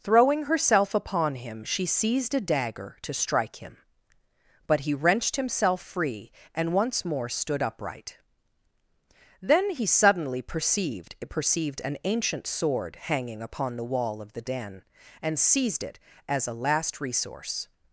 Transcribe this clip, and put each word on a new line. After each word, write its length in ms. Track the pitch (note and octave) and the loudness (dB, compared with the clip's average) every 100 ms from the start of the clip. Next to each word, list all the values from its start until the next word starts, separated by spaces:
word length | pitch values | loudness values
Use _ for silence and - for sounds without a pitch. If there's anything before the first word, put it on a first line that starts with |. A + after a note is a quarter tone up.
Throwing 420 | - A3+ C4 D4+ | 6 6 8 4
herself 500 | C#4 D#4+ - G#3 G3+ | 0 0 4 4 4
upon 400 | G#3 - F#3+ D3+ | 0 0 0 0
him, 280 | C3 A#2+ A2 | -2 -8 -10
she 220 | - - | -6 -4
seized 480 | F3+ - A3 B3+ B3 | -2 0 2 0 0
a 80 | C#4 | -2
dagger 560 | F#3 C#3+ A#2+ - - - | 2 0 0 -6 -12 -10
to 120 | - | -8
strike 440 | C#3 - C#3 A2+ - | -4 0 0 0 -8
him; 220 | - - _ _ _ _ _ _ _ _ | -18 -18 _ _ _ _ _ _ _ _
but 180 | - D3+ | 0 2
he 120 | C#3 | 2
wrenched 400 | C#3 D#3+ G#3+ - | 2 4 4 0
himself 460 | - B3+ - G3 F#3 | -2 -2 2 2 2
free 500 | - - D#3 G#2+ A2+ - - | -4 -2 -2 -2 -12 -20 -10
and 180 | - E3 | -2 2
once 320 | F3+ A#3+ - | 2 2 -2
more 240 | F3+ C#3+ A#2 | -2 -2 -2
stood 320 | - - C#3+ | -4 -2 0
upright. 560 | A#2+ - G2 - - - _ _ _ _ _ _ _ _ _ _ _ _ | -2 -2 -8 -8 -16 -18 _ _ _ _ _ _ _ _ _ _ _ _
Then 300 | F#3+ D#4+ G4+ | 4 4 4
he 140 | C#4 | 0
suddenly 560 | G#3 - G#3 F3+ C#3+ B2+ | 0 6 6 6 0 -4
perceived 760 | - E3 - - E3+ G#2 E2 - - | -2 -2 0 0 -2 -6 -10 -14 -6
perceived 520 | - C#3 F3 D#3 C#3 | -2 0 0 -2 -4
an 160 | C#3 C#3+ | -6 -4
ancient 420 | F#3+ A#3 - C#3 - | -2 0 -2 -4 -6
sword 480 | - D#3+ B2 F2 | -2 0 0 -4
hanging 480 | - - D3 B2 G#2+ | -10 -4 -2 -2 -8
upon 320 | A2+ - C3 | -10 -4 -4
the 80 | A#2+ | -4
wall 380 | A#2+ C3 A#2 G#2+ | -2 0 0 -4
of 140 | G2+ | -8
the 60 | B2 | -10
den, 440 | A2+ B2+ G#2 F#2+ _ _ - - | -6 -6 -6 -12 _ _ -20 -6
and 160 | D#3+ D#3 | -4 0
seized 460 | - C#4 B3 - | 2 2 0 -4
it 160 | F2+ - - - - | -10 -12 -20 -20 -4
as 180 | C#3 B2 | -2 -2
a 60 | |
last 480 | A#2 C3+ D3+ - - | -4 0 0 0 -6
resource. 680 | C3+ A#2+ - B1 - - - _ _ | -4 -4 -6 -10 -8 -8 -8 _ _